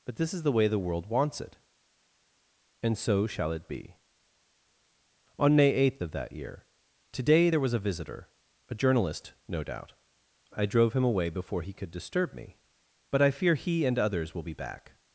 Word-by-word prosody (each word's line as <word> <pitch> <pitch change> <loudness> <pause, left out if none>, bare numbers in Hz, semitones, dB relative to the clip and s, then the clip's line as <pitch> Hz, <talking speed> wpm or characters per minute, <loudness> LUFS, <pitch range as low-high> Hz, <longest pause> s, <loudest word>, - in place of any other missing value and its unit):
But 125 - -9
this 165 +5 -2
is 175 -3 -5
the 145 - +3
way 110 -3 +4
the 105 -1 0
world 85 -2 -4
wants 130 +7 0
it, - - -12 1.2
and 115 -2 0
so 105 -2 +1
shall 80 -6 -3
it 80 0 -7
be." - - -11 1.4
On 145 +1 +5
May 140 -1 +7
eighth 135 -4 +2
of 85 -3 -5
that - - -6
year: - - -12 0.4
"Today 160 +6 +5
there 160 -3 +2
was 130 -2 0
a 105 -4 -1
visitor 85 -4 -6 0.4
a - - -6
journalist, 120 - 0
no - - -4
doubt. - - -10 0.6
I 105 - -1
drove 115 +2 +3
him 130 -1 +2
away 95 -9 +1
before 90 0 -5
he 100 +4 -9
could 95 -3 -11
disturb 180 - -3
me, - - -15 0.5
but 140 +1 +3
I 140 - +7
fear 170 +4 +2
he 165 0 -1
and 125 -1 +1
others 85 -8 -1
will 85 - -6
be 80 0 -9
back. - - -11
115 Hz, 185 wpm, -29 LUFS, 95-140 Hz, 1.4 s, May